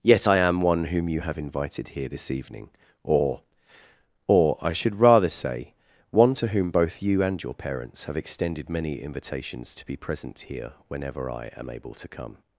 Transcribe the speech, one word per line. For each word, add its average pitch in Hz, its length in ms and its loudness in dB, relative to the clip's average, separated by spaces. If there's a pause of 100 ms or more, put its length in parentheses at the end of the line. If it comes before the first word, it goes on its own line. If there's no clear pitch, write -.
"'Yet 113 240 8
I 98 120 6
am 90 240 4
one 85 240 2
whom 85 240 -2
you 80 120 -2
have 78 200 -6
invited 71 500 -6
here 67 200 -8
this 69 220 -8
evening, 57 380 -8 (340)
or 73 380 0 (880)
or, 85 320 6
I 85 120 -2
should 101 240 -2
rather 110 320 8
say, 62 440 -6 (380)
one 123 240 6
to 127 140 -2
whom 98 240 0
both 85 320 0
you 98 180 2
and 95 220 -2
your 64 100 -8
parents 64 520 -8
have 76 120 -6
extended 78 540 -4
many 78 280 -4
invitations 67 760 -10
to - 100 -14
be 67 120 -8
present - 500 -8
here 60 260 -10 (140)
whenever 69 420 -8
I 58 260 -10
am 62 140 -12
able 58 240 -12
to - 140 -16
come. 57 320 -14 (200)